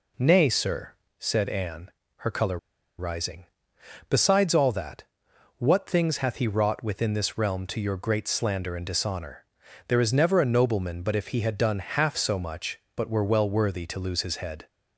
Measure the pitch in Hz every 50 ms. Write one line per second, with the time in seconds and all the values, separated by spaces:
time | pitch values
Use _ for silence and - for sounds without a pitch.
0 | _ _ _ - 120 143 175 190 160 123 - - - 101 85 64 - - _ _
1 | _ _ _ _ - - - 110 101 101 104 98 92 85 80 80 87 - _ _
2 | _ _ _ _ - 117 - - 113 95 92 87 _ _ _ _ _ _ _ -
3 | 90 87 85 85 - - 78 87 87 _ _ _ _ _ _ _ - - - -
4 | - _ - 123 - - 190 196 202 165 165 156 139 131 107 98 80 71 - -
5 | - _ _ _ _ _ _ _ _ _ _ _ 120 127 175 196 - - - 175
6 | 165 160 151 - - 127 - - 127 110 98 107 107 104 107 - - 110 101 -
7 | 117 110 107 107 101 - - - 110 101 95 92 95 - - 113 101 101 98 92
8 | - 113 110 107 107 - - - 123 107 98 95 90 90 87 87 85 92 90 -
9 | - 110 95 87 85 71 67 - _ _ _ _ _ - - - _ - 123 120
10 | 120 107 117 139 160 175 190 185 147 123 117 120 127 120 113 98 92 87 85 87
11 | 87 107 104 104 - - - 120 104 113 104 95 120 110 104 98 92 - - -
12 | 156 151 - - - - 104 92 90 82 80 82 - - - _ _ _ _ -
13 | 113 95 110 107 104 101 110 110 107 104 101 110 107 101 87 90 85 82 - 98
14 | 92 92 90 - - 92 - - - 82 78 80 - _ _ _ _ _ _